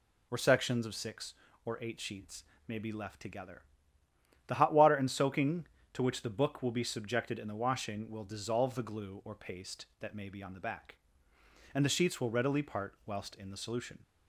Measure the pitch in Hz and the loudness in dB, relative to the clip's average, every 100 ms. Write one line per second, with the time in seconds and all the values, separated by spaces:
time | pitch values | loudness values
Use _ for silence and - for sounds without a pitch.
0 | _ _ _ 123 - 127 - 120 113 - | _ _ _ 0 6 6 6 0 -2 -6
1 | 113 - - - - _ - 113 117 - | -8 -8 -14 -14 -20 _ -8 -6 -6 -6
2 | - 98 - - - - - 110 110 107 | -8 -8 -10 -16 -18 -20 -8 -4 -4 -4
3 | 101 - 104 101 95 - - _ _ _ | -6 -8 -10 -10 -12 -14 -20 _ _ _
4 | _ _ _ _ - 123 156 151 151 143 | _ _ _ _ -6 4 6 10 10 8
5 | 131 - 139 156 139 175 151 _ _ - | 2 2 2 4 2 0 -6 _ _ 0
6 | 123 - 120 101 147 - 123 120 117 120 | 0 0 -6 0 0 0 -2 0 -2 -4
7 | 104 117 - 110 110 107 123 127 - 104 | 0 -2 0 -6 -6 -2 0 0 -4 -6
8 | 113 110 101 107 98 113 131 120 110 107 | -8 -10 -8 -8 0 2 2 0 -6 -6
9 | 98 98 107 104 - 90 92 - - _ | -8 -12 -12 -12 -10 -12 -12 -14 -16 _
10 | 107 104 98 98 95 92 113 92 - - | -12 -10 -10 -10 -12 -8 -8 -8 -14 -20
11 | _ _ _ _ - - - 139 143 - | _ _ _ _ -20 -20 -6 0 2 4
12 | - - 120 117 131 143 143 104 98 - | 2 2 0 2 2 0 0 -6 -6 -12
13 | - 101 - - 98 95 - 120 - 98 | -8 -8 -8 -12 -12 -10 -4 -4 -6 -16
14 | - _ | -20 _